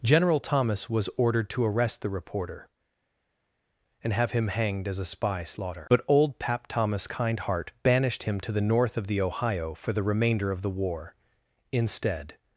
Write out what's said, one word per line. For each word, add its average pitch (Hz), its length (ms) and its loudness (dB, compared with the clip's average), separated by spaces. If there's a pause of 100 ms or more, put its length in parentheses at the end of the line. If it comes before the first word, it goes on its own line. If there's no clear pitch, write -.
General 156 360 4
Thomas 120 500 0
was 113 280 0
ordered 117 340 2
to 123 120 0
arrest 113 380 0
the 107 80 -2
reporter, 87 580 -6 (1400)
and 113 100 0
have 117 200 2
him 113 160 0
hanged 98 380 -2
as 95 120 -2
a 92 60 -2
spy; 95 380 -2
slaughter 87 460 -8
but 123 180 4
old" 143 300 4
Pap" - 300 -6
Thomas' 107 400 0
kind 113 340 -2
heart 87 320 -4 (120)
banished 127 400 2
him 101 180 -2
to - 100 -6
the 104 100 0
north 113 360 2
of 101 100 -4
the 101 140 0
Ohio 90 540 -2
for - 180 -6
the 101 100 0
remainder 104 480 2
of 92 100 -4
the 101 80 -2
war, 90 460 -4 (560)
instead. 107 640 -2 (220)